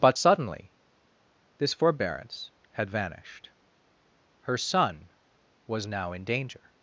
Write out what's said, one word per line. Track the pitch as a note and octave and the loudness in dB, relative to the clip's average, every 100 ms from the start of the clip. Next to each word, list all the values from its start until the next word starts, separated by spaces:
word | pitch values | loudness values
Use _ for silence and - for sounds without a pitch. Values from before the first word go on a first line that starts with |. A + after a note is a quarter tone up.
But | C3 | 6
suddenly | - F3 F#3+ A#2 - - _ _ _ _ _ _ _ _ _ | 6 4 4 0 -8 -14 _ _ _ _ _ _ _ _ _
this | C#3+ | -4
forbearance | - E3 D3 F#2+ C#2 - - - _ _ | 2 2 2 -4 -4 -10 -16 -18 _ _
had | - G2+ | -6 -4
vanished. | G#2+ F#2 D#2+ - - - _ _ _ _ _ _ _ _ _ | -2 -4 -8 -18 -20 -20 _ _ _ _ _ _ _ _ _
Her | - B2 | -4 -4
son | - F#3 C3+ D#2 F2+ _ _ _ _ _ - | 0 2 2 -2 -18 _ _ _ _ _ -6
was | A2 G#2 | -6 -4
now | G2+ F2+ | -4 -4
in | F2+ | -6
danger. | F#2+ B2 C3 - _ _ | -4 -4 -4 -12 _ _